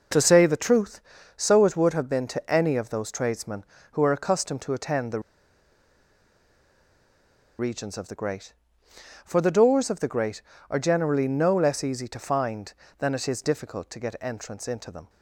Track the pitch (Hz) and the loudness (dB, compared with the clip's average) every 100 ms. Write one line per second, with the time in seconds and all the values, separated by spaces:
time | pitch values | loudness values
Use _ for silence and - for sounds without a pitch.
0 | _ 156 - 175 170 151 - 240 202 - | _ 2 6 8 8 2 2 2 2 -12
1 | _ - - - - 208 196 165 165 160 | _ -20 -20 -8 4 6 6 4 2 2
2 | 131 135 127 - - 160 165 127 113 110 | -2 -2 -2 -8 0 2 2 0 -2 -6
3 | 107 - 123 113 - 101 - - _ - | -6 -4 -4 -4 -8 -10 -12 -20 _ 0
4 | 147 143 - 185 - 139 - 131 - 143 | 0 0 0 -2 -2 -8 -6 -6 -2 -4
5 | 120 110 - _ _ _ _ _ _ _ | -4 -6 -8 _ _ _ _ _ _ _
6 | _ _ _ _ _ _ _ _ _ _ | _ _ _ _ _ _ _ _ _ _
7 | _ _ _ _ _ - 120 113 107 98 | _ _ _ _ _ -6 -4 -4 -10 -10
8 | 95 104 107 98 - _ _ _ _ - | -12 -6 -6 -6 -10 _ _ _ _ -20
9 | - - - 175 175 180 240 269 247 - | -20 -20 -2 0 2 4 6 4 0 -4
10 | 139 123 110 - _ - - 143 160 170 | -4 -2 -4 -6 _ -20 -6 -2 2 2
11 | 156 143 131 139 170 190 151 143 139 127 | 2 0 0 2 2 4 2 0 -6 -6
12 | 120 123 - 139 123 107 98 _ - _ | -10 -12 -4 -2 -2 -6 -14 _ -20 _
13 | 139 135 - 127 151 151 - 107 85 117 | -4 -2 -2 -2 -2 -2 -4 -10 -10 -10
14 | 117 - 127 113 - 101 - 117 - 87 | -10 -8 -10 -10 -12 -12 -8 -10 -10 -16
15 | 80 _ | -20 _